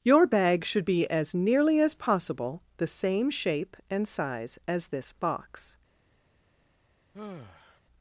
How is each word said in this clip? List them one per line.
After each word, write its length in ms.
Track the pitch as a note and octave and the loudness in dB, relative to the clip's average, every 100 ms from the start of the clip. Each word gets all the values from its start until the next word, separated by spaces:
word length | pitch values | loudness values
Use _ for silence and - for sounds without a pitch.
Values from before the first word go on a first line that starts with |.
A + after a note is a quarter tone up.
Your 220 | A#3+ D4 | 6 6
bag 400 | E4+ G#3 F3+ F3 | 6 4 4 2
should 220 | - G#3+ | 0 -2
be 240 | F3 F3 E3 | 2 0 2
as 260 | D#3+ D#3 | 0 0
nearly 460 | F3 F#3+ C4 D4+ D#4 | 0 2 4 4 4
as 120 | D4+ | 2
possible 680 | - - F#3+ - - B2 D#3+ _ - | 0 -2 0 -2 -6 -6 -8 _ -6
the 100 | E3 | -4
same 420 | - F#3+ G3 C4 | -2 -2 0 -2
shape 460 | C#4+ - D3+ - - _ | -2 -2 -2 -6 -12 _
and 160 | G3 G#3 | -4 -4
size 500 | - C#3+ A#2+ A#2 - | -4 -4 -4 -8 -10
as 220 | - F3 - | -6 -6 -4
this 240 | C#3 - | -8 -8
box. 680 | - F3 C#3 - - - - _ _ _ _ _ _ _ _ _ _ _ _ _ G3 G#3 F3 G#2+ E2+ _ _ _ _ | -6 -4 -4 -8 -18 -18 -20 _ _ _ _ _ _ _ _ _ _ _ _ _ -18 -16 -16 -18 -20 _ _ _ _